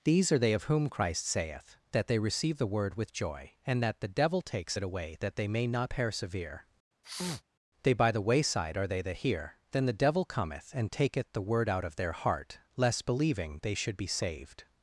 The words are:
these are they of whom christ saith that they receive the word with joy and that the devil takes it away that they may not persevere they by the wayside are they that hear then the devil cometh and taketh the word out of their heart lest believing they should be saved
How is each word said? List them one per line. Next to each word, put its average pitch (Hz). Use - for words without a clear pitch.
these 175
are 147
they 113
of 107
whom 151
christ -
saith 80
that -
they 117
receive 127
the 131
word 98
with 110
joy 73
and 123
that 110
the 110
devil 160
takes -
it 98
away 87
that 98
they 104
may 117
not 120
persevere 90
they 135
by 117
the 107
wayside 98
are 98
they 92
that 87
hear 82
then 135
the 127
devil 151
cometh 78
and 113
taketh 135
the 110
word 113
out 92
of 85
their 87
heart -
lest 123
believing 113
they 104
should 104
be 101
saved -